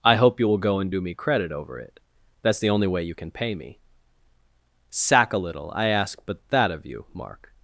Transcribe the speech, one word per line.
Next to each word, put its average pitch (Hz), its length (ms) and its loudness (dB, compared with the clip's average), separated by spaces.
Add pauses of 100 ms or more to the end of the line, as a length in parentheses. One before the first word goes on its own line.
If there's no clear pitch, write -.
I 117 120 6
hope 120 240 6
you 113 80 2
will 104 100 4
go 98 220 0
and 95 120 -2
do 92 120 -2
me 87 120 -6
credit 104 380 -2
over 73 260 -8
it; - 220 -16 (420)
that's 110 180 0
the 107 100 0
only 104 180 2
way 90 160 0
you 85 100 -8
can 85 180 -10
pay 117 220 -6
me 69 260 -14 (1080)
sack - 440 2
a 107 40 0
little 82 380 -6
I 110 120 0
ask 104 380 0
but - 140 -8 (100)
that 117 220 2
of 78 140 -10
you, 58 280 -12
Mark.' 50 380 -14 (120)